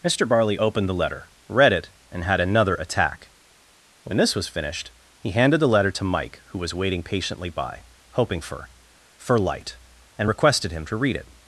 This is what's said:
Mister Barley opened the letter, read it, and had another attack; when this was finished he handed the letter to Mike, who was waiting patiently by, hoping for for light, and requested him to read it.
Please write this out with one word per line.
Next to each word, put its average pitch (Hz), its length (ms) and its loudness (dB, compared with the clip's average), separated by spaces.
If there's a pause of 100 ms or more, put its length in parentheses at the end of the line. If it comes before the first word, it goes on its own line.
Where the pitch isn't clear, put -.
Mister 175 220 0
Barley 113 320 4
opened 104 320 0
the 92 60 -2
letter, 76 340 -2 (200)
read 117 240 6
it, 85 180 -2 (220)
and 90 120 -6
had 92 160 2
another 95 340 2
attack; 80 560 -4 (720)
when - 140 -2
this 226 180 2
was 98 100 -4
finished - 460 -8 (280)
he 117 100 -6
handed 127 280 4
the 151 100 2
letter 101 220 4
to - 140 -6
Mike, 90 440 -4
who 101 100 -10
was 85 160 -6
waiting 92 280 -2
patiently 90 460 -6
by, 71 360 -8 (260)
hoping 104 320 -2
for - 260 -12 (480)
for - 220 0
light, 87 400 -2 (400)
and 107 100 0
requested 107 460 2
him 80 120 -8
to 107 120 -6
read 117 200 -2
it. 65 120 -10 (200)